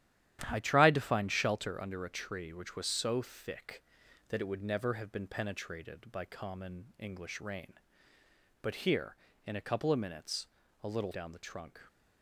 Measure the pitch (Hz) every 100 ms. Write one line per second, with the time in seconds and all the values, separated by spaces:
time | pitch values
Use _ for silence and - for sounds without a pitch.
0 | _ _ _ - - 110 - 143 156 143
1 | - 113 98 - 113 107 104 90 95 92
2 | 90 - - 95 82 85 87 - - -
3 | 117 123 120 - - - - - _ -
4 | - - _ 110 98 98 101 104 123 110
5 | 104 104 98 - 104 95 - 82 80 78
6 | 110 95 90 - 101 92 92 90 113 -
7 | 107 90 85 - 107 98 - - _ _
8 | - - _ _ _ _ 110 - 190 123
9 | 58 - - _ - 104 - 117 151 143
10 | 98 80 - - - _ _ _ 107 110
11 | 101 90 85 82 - 95 80 - - _
12 | _ _